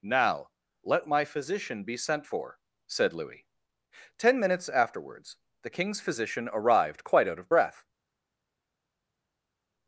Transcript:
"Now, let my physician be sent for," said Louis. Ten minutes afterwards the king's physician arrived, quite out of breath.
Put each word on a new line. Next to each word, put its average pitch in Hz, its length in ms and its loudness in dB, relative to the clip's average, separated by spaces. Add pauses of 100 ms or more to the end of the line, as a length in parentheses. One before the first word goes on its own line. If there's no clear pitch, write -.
"Now, 101 460 0 (340)
let 156 260 0
my 147 180 2
physician 143 580 -6
be 120 140 -6
sent 147 280 -4
for," 69 360 -8 (260)
said 98 280 0
Louis. 73 340 -10 (680)
Ten 254 220 4
minutes 185 320 0
afterwards 113 680 -2 (260)
the - 80 -10
king's 202 300 -4
physician 117 520 -4
arrived, 104 500 2
quite 127 240 4
out 85 120 -6
of - 100 -20
breath. 143 380 2 (2000)